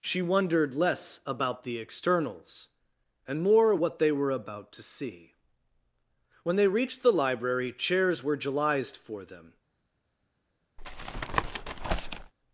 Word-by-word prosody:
She 180 0 +1
wondered 170 -6 +2
less 175 +5 +1
about 125 -1 -3
the 120 -1 -6
externals, 160 +8 -2 0.6
and 145 +5 -4
more 220 +2 +6
what 170 0 -1
they 155 -1 +4
were 140 -1 0
about 105 -5 -8
to - - -10
see. 85 -1 -6 1.1
When 175 +2 -1
they 205 0 +5
reached 250 +5 0
the 245 - +7
library, 125 - -1
chairs 180 -4 +2
were 150 0 -1
gelized 140 -1 -1
for 105 -4 -12
them. 85 -3 -21
145 Hz, 115 wpm, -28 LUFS, 125-180 Hz, 1.1 s, the